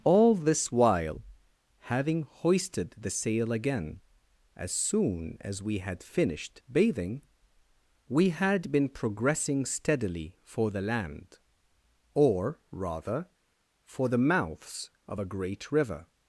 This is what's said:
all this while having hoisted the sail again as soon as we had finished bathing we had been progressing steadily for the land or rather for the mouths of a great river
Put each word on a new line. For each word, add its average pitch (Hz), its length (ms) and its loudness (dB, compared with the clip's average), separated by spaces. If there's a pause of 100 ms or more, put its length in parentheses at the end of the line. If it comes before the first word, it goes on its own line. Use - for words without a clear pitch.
all 220 320 8
this 156 360 0
while 98 500 4 (580)
having 147 440 -2
hoisted 165 760 -2
the 104 120 -6
sail 113 420 -2
again 113 500 -4 (540)
as - 160 -8
soon 90 720 -2
as 95 200 -6
we 107 180 -2
had 92 240 -6
finished - 580 -4 (100)
bathing 139 500 0 (880)
we 170 200 2
had 180 420 0
been 143 180 2
progressing 131 760 -2
steadily 92 760 -2
for 110 280 -2
the 98 100 -4
land 95 580 -6 (760)
or 127 460 2 (120)
rather 92 560 -6 (580)
for 131 240 -2
the 123 80 2
mouths 123 720 0 (180)
of 104 140 -8
a 101 60 -4
great 95 460 -6
river 107 340 -2 (220)